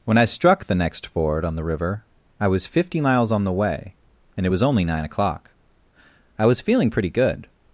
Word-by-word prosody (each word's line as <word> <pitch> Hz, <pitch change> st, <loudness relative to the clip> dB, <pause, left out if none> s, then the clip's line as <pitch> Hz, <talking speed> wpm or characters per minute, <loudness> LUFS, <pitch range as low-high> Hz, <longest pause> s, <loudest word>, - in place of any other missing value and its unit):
When 110 Hz, 0 st, +3 dB
I 120 Hz, -, +7 dB
struck 180 Hz, -, +4 dB
the 100 Hz, -, -1 dB
next 85 Hz, -3 st, -2 dB
ford 80 Hz, 0 st, -2 dB
on 80 Hz, -2 st, -4 dB
the 80 Hz, -, -6 dB
river 85 Hz, +6 st, -4 dB, 0.3 s
I 105 Hz, -, +1 dB
was 95 Hz, -1 st, 0 dB
fifty 170 Hz, 0 st, -1 dB
miles 125 Hz, -5 st, +2 dB
on 105 Hz, -2 st, +1 dB
the 95 Hz, -, -1 dB
way 100 Hz, +3 st, -3 dB, 0.4 s
and 95 Hz, -, -2 dB
it -, -, 0 dB
was 95 Hz, +6 st, +1 dB
only 120 Hz, -10 st, +2 dB
nine 80 Hz, -1 st, -3 dB
o'clock. 75 Hz, -1 st, -4 dB, 0.9 s
I 110 Hz, -, +2 dB
was 120 Hz, 0 st, +4 dB
feeling 235 Hz, +2 st, +2 dB
pretty -, -, -2 dB
good. -, -, -1 dB
100 Hz, 210 wpm, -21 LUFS, 85-120 Hz, 0.9 s, I